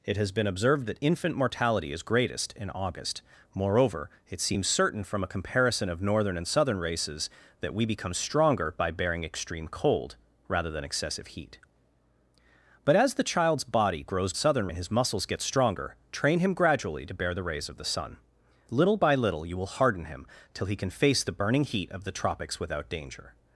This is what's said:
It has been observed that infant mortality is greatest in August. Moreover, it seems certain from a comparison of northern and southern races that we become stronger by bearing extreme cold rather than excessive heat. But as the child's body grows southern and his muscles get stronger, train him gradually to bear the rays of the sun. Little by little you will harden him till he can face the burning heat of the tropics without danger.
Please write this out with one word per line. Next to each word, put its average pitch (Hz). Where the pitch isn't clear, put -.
It 101
has 101
been 104
observed 117
that 101
infant 160
mortality 113
is 80
greatest -
in 98
August. -
Moreover, 98
it -
seems 98
certain 170
from 98
a 92
comparison 113
of 85
northern 101
and 85
southern 135
races 82
that 76
we 110
become 101
stronger 139
by 85
bearing 85
extreme 80
cold 90
rather 82
than 76
excessive -
heat. -
But 147
as 240
the -
child's 165
body 98
grows 92
southern 135
and 85
his 87
muscles 110
get -
stronger, 110
train 160
him 185
gradually 110
to 95
bear 90
the 92
rays 78
of 67
the -
sun. 60
Little 175
by 160
little 92
you 87
will 92
harden 101
him 71
till -
he 101
can 98
face 143
the -
burning 113
heat 95
of 95
the 95
tropics -
without 76
danger. 73